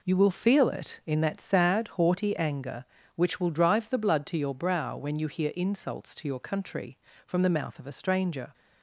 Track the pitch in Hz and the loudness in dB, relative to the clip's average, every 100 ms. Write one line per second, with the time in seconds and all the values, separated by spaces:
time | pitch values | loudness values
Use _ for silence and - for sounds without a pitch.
0 | - 185 196 - 233 277 262 - - - | 0 4 4 4 4 6 4 2 -8 -12
1 | - 156 156 - - 185 175 196 226 - | -2 0 0 -2 2 4 4 2 -2 2
2 | 170 180 208 190 156 143 127 120 - _ | 2 2 0 0 -2 -2 -6 -10 -14 _
3 | _ - 175 - 175 147 170 214 214 247 | _ -2 -2 0 -2 2 4 4 0 -2
4 | 208 156 - 165 139 131 175 175 123 120 | 2 0 0 -2 -2 -2 -2 -2 -2 -6
5 | 143 151 156 - 147 - 185 202 - 117 | -4 -4 -4 -2 -4 -2 -4 -4 -6 -8
6 | - - 143 131 - 196 190 - - - | -10 -8 -6 -6 -4 -6 -4 -8 -8 -16
7 | _ - _ 175 185 165 127 - 131 - | _ -20 _ 0 2 2 -2 -10 -14 -6
8 | - 185 185 143 123 _ _ _ | 0 0 0 -4 -8 _ _ _